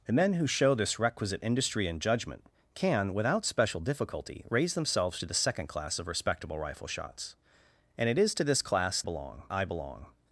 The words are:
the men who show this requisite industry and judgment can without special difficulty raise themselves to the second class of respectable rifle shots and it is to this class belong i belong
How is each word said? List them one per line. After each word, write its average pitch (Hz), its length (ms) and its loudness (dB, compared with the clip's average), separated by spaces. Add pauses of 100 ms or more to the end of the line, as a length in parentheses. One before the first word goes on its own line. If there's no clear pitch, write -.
the 107 80 0
men 185 200 6
who 170 140 2
show 139 260 4
this 107 260 0
requisite 107 440 0
industry 113 440 2
and 82 140 -2
judgment 107 440 0 (300)
can 104 380 2
without 123 320 0
special 101 360 2
difficulty 92 680 -4
raise 165 260 2
themselves 98 440 0
to 87 60 -4
the 85 80 -8
second 95 340 0
class 76 320 -6
of 85 80 -6
respectable 80 520 -2
rifle 73 280 -8
shots - 480 -10 (640)
and 117 120 2
it 120 80 2
is 208 180 4
to 165 100 0
this 143 180 2
class 95 400 0
belong 71 520 -6
i 98 120 0
belong 71 420 -6 (240)